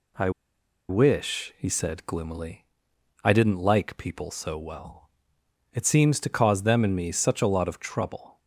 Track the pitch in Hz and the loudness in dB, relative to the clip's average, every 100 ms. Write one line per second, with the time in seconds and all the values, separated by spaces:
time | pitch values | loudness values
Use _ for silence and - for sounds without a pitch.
0 | _ - 95 - _ _ _ _ - 98 | _ -2 -2 -2 _ _ _ _ -4 4
1 | 143 107 - - - _ 95 - 82 82 | 4 4 -2 -8 -10 _ -4 -4 -4 -6
2 | - 87 80 82 82 - _ _ _ _ | -8 -8 -8 -8 -10 -12 _ _ _ _
3 | _ _ 104 104 110 92 95 107 - - | _ _ 4 4 4 2 2 2 0 -8
4 | 92 - 85 - - 80 80 80 - - | -10 -8 -10 -8 -8 -8 -10 -14 -16 -20
5 | _ _ _ _ _ _ _ 123 - 151 | _ _ _ _ _ _ _ -4 2 4
6 | 151 139 - - 110 101 107 117 107 92 | 4 2 -4 2 4 4 2 2 2 0
7 | 87 85 - - 110 95 87 - - - | -4 -2 -2 0 0 2 0 -4 -8 -6
8 | 92 - - _ | -6 -8 -18 _